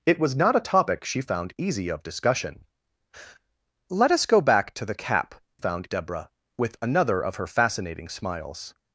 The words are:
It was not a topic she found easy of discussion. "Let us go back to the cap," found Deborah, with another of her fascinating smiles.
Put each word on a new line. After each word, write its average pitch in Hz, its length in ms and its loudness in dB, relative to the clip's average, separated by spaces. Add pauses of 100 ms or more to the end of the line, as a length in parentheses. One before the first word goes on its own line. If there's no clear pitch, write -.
It 170 140 4
was 143 160 2
not 190 200 4
a 247 60 4
topic - 440 0
she - 160 -4
found 90 360 -4
easy 117 320 -2
of 78 140 -4
discussion. 82 640 -2 (1200)
"Let 220 220 2
us 349 140 2
go 208 160 6
back 117 340 4
to - 100 -8
the 104 100 -6
cap," - 400 -2 (200)
found 90 340 -4
Deborah, 82 400 -6 (280)
with 120 240 -2
another 120 420 2
of 98 120 -4
her 92 120 -6
fascinating 87 640 -2
smiles. 82 640 -10 (220)